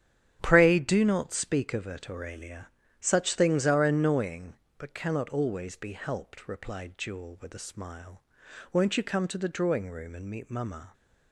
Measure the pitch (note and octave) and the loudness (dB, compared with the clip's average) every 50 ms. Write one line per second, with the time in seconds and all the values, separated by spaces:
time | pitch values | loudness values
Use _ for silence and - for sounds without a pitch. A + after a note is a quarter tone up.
0 | _ _ _ _ _ _ _ _ - - E3+ E3+ E3+ E3 F3 F3 C#3 - F#3 G#3 | _ _ _ _ _ _ _ _ 2 6 8 10 10 8 6 4 2 2 2 4
1 | A3 G#3+ G3 F3+ - - - - - _ D#3+ C#3+ - - - A2 F#2 G2 F2 E2 | 4 4 2 0 -2 -4 -8 -8 -4 _ -2 -2 0 -2 -4 -6 -4 -6 -10 -10
2 | - - F#2 F2 F2 E2+ E2+ E2 E2 E2+ E2+ E2+ G2+ - _ _ _ _ _ _ | -10 -10 -8 -8 -6 -8 -8 -10 -12 -12 -12 -14 -16 -18 _ _ _ _ _ _
3 | - - - F3+ F3+ - - - F3 E3+ D#3+ D3 B2+ D3 C#3+ D3 D3+ D3+ D3 D3+ | 0 2 2 2 2 0 2 4 4 6 6 4 4 4 6 6 6 4 4 4
4 | D3+ D#3 D3 C3+ G#2+ F2+ E2+ E2+ F2+ E2+ E2+ _ _ _ _ _ D3 C#3 _ - | 4 4 4 4 2 -2 -4 -10 -12 -14 -16 _ _ _ _ _ -16 -14 _ -6
5 | - E3 E3 D3 B2 - C#3+ C#3+ D3 B2+ G2+ F#2 F2+ F#2 - _ - G#2 G2 - | -4 -2 -2 -2 -2 -2 0 0 0 0 0 -4 -6 -8 -10 _ -10 -12 -10 -10
6 | - - C3 F#2 - _ - - - - G2 - - A#2+ G#2+ F#2 F#2 F2 F#2 - | -6 -6 -6 -6 -6 _ -18 -16 -10 -10 -10 -10 -8 -10 -8 -8 -10 -12 -10 -10
7 | - A2+ G2 F#2 F2 E2+ F2 F2+ - E2+ - - - - - G#2 F#2+ F2 E2+ E2 | -8 -8 -8 -8 -10 -12 -14 -14 -16 -16 -14 -14 -14 -12 -12 -10 -10 -10 -10 -14
8 | E2+ F2+ F#2 - _ _ _ _ - - - - - - - F3+ F#3+ G3 - - | -14 -18 -20 -20 _ _ _ _ -20 -20 -20 -20 -18 -2 2 2 2 4 2 -2
9 | G#3+ - - F#3+ F#3 F3 - F#3 F#3+ F3+ - - F3 F3 D#3+ A#2 F#2+ F#2 F2 E2 | -2 0 0 0 0 -2 -4 -4 -4 -4 -2 0 2 2 2 0 -2 -6 -8 -8
10 | E2 E2+ E2+ F2 F#2+ G2+ G#2 A2+ - - A#2+ A#2+ A#2+ G#2+ F2 D#2+ D2+ - _ _ | -10 -10 -10 -10 -8 -8 -8 -8 -8 -6 -6 -4 -4 -6 -8 -10 -14 -18 _ _
11 | _ _ _ _ _ _ | _ _ _ _ _ _